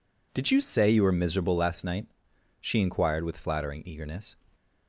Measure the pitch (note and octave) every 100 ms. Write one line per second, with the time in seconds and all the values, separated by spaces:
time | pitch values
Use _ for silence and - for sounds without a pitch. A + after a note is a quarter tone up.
0 | _ _ _ - C#3 C4+ - A#2+ G#2+ A2+
1 | G2 F2+ F2 F#2+ F2+ F2 E2+ - F#2 F2+
2 | - _ _ _ _ _ - A2+ F#2+ -
3 | E2 D#2 E2 - - D#2 D2 D2 - D#2
4 | D2+ E2+ - - _ _ _ _